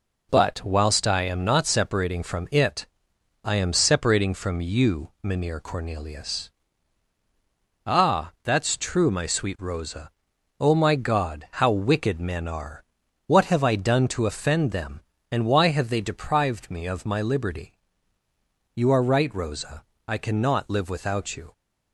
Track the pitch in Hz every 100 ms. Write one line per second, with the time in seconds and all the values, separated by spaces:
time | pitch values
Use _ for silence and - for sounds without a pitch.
0 | _ _ _ 117 98 - 104 98 107 -
1 | 110 95 92 90 92 143 - 117 98 101
2 | 90 87 85 90 85 147 123 - - _
3 | _ _ _ _ 104 104 92 85 - 147
4 | 120 107 98 92 - 87 85 110 127 80
5 | 76 _ 101 92 87 80 - 90 82 78
6 | 76 73 - - - _ _ _ _ _
7 | _ _ _ _ _ _ _ _ 104 147
8 | 185 90 78 _ - 143 - - - 180
9 | 160 92 82 - 98 92 92 85 80 78
10 | 76 _ _ _ _ _ 143 160 156 151
11 | 120 110 85 78 - - 131 101 101 156
12 | 113 82 87 87 82 80 71 - _ _
13 | _ _ - 175 - 170 135 107 95 123
14 | 127 - 107 - - 160 143 95 73 67
15 | _ _ _ 117 113 143 170 147 117 120
16 | 107 107 - 151 143 113 - 90 92 90
17 | 107 104 110 135 110 87 90 _ _ _
18 | _ _ _ _ _ _ _ - 120 131
19 | 123 135 151 98 82 73 - 73 _ _
20 | - 110 - 107 127 123 - 101 90 90
21 | 101 101 - - 80 _ _ _ _